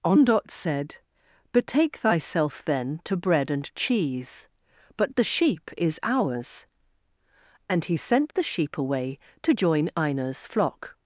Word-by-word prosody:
Ondott 235 -7 +5
said: 145 -3 -4 0.6
"Betake 290 +5 +3
thyself 165 -7 +1
then 145 +1 -2
to 195 - -1
bread 170 -6 +1
and 140 0 -4
cheese, 140 - -2 0.5
but 265 - 0
the 240 - +4
sheep 225 - +1
is 165 -2 0
ours." 135 - -1 1.0
And 170 -3 +1
he 170 - 0
sent 265 - +2
the 365 - +1
sheep 160 - -2
away 135 -1 -3 0.2
to 320 0 +5
join 165 - +2
Einar's 135 -5 -2
flock. - - -2
160 Hz, 130 wpm, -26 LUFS, 140-230 Hz, 1.0 s, Ondott